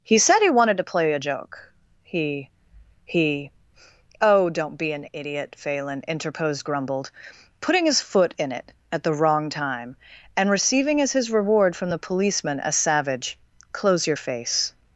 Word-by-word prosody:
"He 220 - +5
said 345 - +7
he 410 -3 +6
wanted 235 - +5
to 185 - -4
play 165 -4 +2
a 145 - -1
joke. 140 0 -6 0.4
He 145 -5 -5 0.6
he" 145 -4 -1 0.7
"Oh, 200 -4 +6
don't 160 -3 -5
be 155 -2 -3
an 145 0 -9
idiot, 145 -1 -7
Phelan," 140 -1 -5
interposed 155 -2 -4
Grumbled, 135 -2 -4 0.5
putting 335 +2 +3
his 295 -6 +5
foot 185 -4 +2
in 135 -4 -3
it - - -11 0.2
at 165 - -4
the 165 - +1
wrong 155 0 +2
time 135 -3 -6 0.4
and 195 +1 +3
receiving 275 +9 +3
as 270 - +2
his 260 -4 0
reward 210 -4 +3
from 180 -2 -5
the 170 - -3
policeman 185 -6 -1
a 155 - -3
savage, 145 -5 +1 0.4
"Close 185 -6 +1
your 155 -2 0
face!" 120 - -2
160 Hz, 160 wpm, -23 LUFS, 145-200 Hz, 0.7 s, said